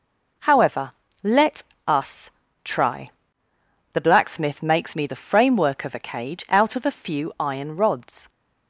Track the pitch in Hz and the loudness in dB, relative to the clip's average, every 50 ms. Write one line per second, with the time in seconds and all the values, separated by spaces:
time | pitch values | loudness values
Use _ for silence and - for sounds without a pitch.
0 | _ _ _ _ _ _ _ _ - - 294 254 196 147 - 143 135 135 _ _ | _ _ _ _ _ _ _ _ 2 4 6 6 6 4 2 -2 -8 -8 _ _
1 | _ _ _ _ - 202 226 277 302 302 - - - _ _ _ _ - 151 139 | _ _ _ _ -2 2 2 4 2 2 0 -6 -14 _ _ _ _ 0 0 0
2 | 139 - - - - - _ _ _ _ _ _ _ - - - 143 120 139 139 | 0 -4 -10 -10 -10 -12 _ _ _ _ _ _ _ -6 0 0 0 0 0 -6
3 | 135 - _ _ _ _ _ _ _ _ _ _ _ _ _ _ _ _ _ 165 | -14 -18 _ _ _ _ _ _ _ _ _ _ _ _ _ _ _ _ _ 0
4 | 139 160 175 208 - - - - 160 147 143 - 160 156 160 165 - - - 160 | 4 6 4 4 4 0 -6 -4 -4 -4 -4 -4 -2 0 0 0 -2 -6 -6 -6
5 | 147 135 131 - - - - 208 247 269 254 208 165 139 139 - - 143 - 117 | -6 -6 -8 -12 -6 2 2 4 4 4 4 2 2 0 0 -4 -10 -10 -10 -10
6 | - - - 120 117 135 170 - - - - 196 220 214 - 254 - 285 - - | -12 -10 -10 -8 -8 -8 -10 -10 -4 2 2 2 2 2 -2 -4 -4 -4 -6 -6
7 | - - 156 143 151 165 - - 156 143 135 139 139 151 156 165 214 214 156 123 | -8 -6 -4 -4 -4 -6 -6 -6 -6 -6 -4 -6 -8 -10 -4 -2 0 0 0 -4
8 | 120 - - - - _ _ _ _ _ _ _ _ | -8 -16 -18 -18 -18 _ _ _ _ _ _ _ _